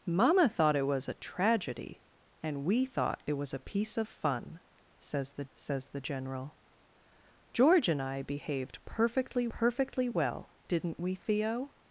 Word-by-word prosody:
"Mamma 250 - +6
thought 155 -8 +4
it 140 - +2
was 135 0 0
a - - -2
tragedy, 215 +2 -1 0.4
and 145 -3 -3
we 225 - +3
thought 260 - -1
it 150 - 0
was 140 -1 -3
a 135 - -3
piece 210 - -3
of 220 -1 0
fun," 155 - -3 0.4
says 140 -1 -4
the 140 - -6
says 135 -1 -5
the 140 - -7
General. 135 0 -6 1.0
"George 295 - +7
and 150 -4 +2
I 135 0 -3
behaved 140 -1 -5
perfectly 245 +2 +1
perfectly 245 +2 +1
well, 240 - -2
didn't 170 -1 -1
we, 180 +2 -1
Theo?" 220 +7 -1
170 Hz, 150 wpm, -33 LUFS, 140-230 Hz, 1.0 s, George